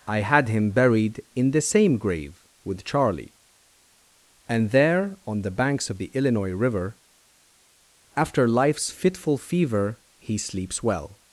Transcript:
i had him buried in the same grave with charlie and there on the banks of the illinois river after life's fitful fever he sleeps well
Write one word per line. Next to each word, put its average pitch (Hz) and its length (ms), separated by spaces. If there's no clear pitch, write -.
i 107 140
had 131 280
him 107 220
buried 110 520
in 127 160
the 151 100
same 196 360
grave 85 460
with 95 200
charlie 98 500
and 113 240
there 175 540
on 104 160
the 95 100
banks 127 380
of 98 100
the 98 160
illinois 117 380
river 104 460
after 143 320
life's 127 440
fitful 185 460
fever 113 600
he 110 200
sleeps - 460
well 90 360